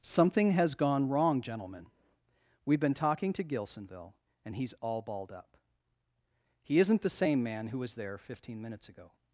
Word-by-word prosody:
"Something 195 +4 +4
has 170 -5 +3
gone 140 -2 +1
wrong, 145 -1 +3
gentlemen. 95 -7 -11 0.8
We've 150 +1 +3
been 145 -2 +2
talking 155 +7 0
to 195 - -4
Gilsonville 100 - -9 0.3
and - - -11
he's 130 -4 -5
all 115 0 -5
balled 100 -4 -10
up. 90 -2 -18 1.1
He 150 +4 +3
isn't 210 +2 +5
the 190 - 0
same 145 -6 +2
man 110 -1 -6
who 130 - -6
was 125 -3 -7
there 100 0 -9
fifteen 110 +2 -14
minutes 110 -1 -12
ago." - - -23
130 Hz, 165 wpm, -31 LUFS, 110-155 Hz, 1.1 s, isn't